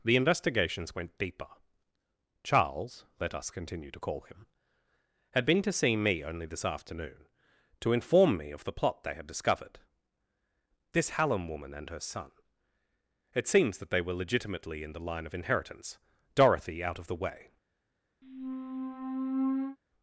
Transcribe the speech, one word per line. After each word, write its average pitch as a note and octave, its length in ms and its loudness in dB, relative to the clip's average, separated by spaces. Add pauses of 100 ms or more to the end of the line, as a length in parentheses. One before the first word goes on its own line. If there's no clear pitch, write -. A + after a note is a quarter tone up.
The A#2 120 6
investigations B2+ 800 2
went F2 240 -6
deeper; F2 300 -4 (920)
Charles F2+ 600 2 (140)
let E2+ 160 -2
us - 160 -8
continue E2 400 -8
to - 80 -14
call D2+ 220 -6
him - 260 -20 (880)
had B2 120 2
been E3+ 160 6
to G3 100 0
see B2 240 2
me G#2 300 2
only E2 200 -6
this D#2+ 200 -8
afternoon, E2 600 -6 (540)
to A#2 140 2
inform D3+ 420 6
me D2 160 -8
of D2 140 -14
the G2 60 -4
plot - 340 -2
they D2 80 -4
had D2+ 120 -12
discovered. - 540 0 (1120)
This E3 200 0
Hallam A#2 360 0
woman C#2+ 280 -8
and D2 160 -10
her E2 80 -10
son D2+ 320 -10 (1040)
it B2 120 0
seems D3+ 300 4
that - 140 -10
they F#2 100 2
were F2+ 200 -2
legitimately F2 600 -4
in D2+ 120 -10
the E2 140 -8
line E2 200 -6
of - 80 -8
inheritance, - 640 -6 (340)
Dorothy E2+ 500 4
out F2 140 -4
of F2 100 -12
the F2 140 -4
way. - 300 -6 (2500)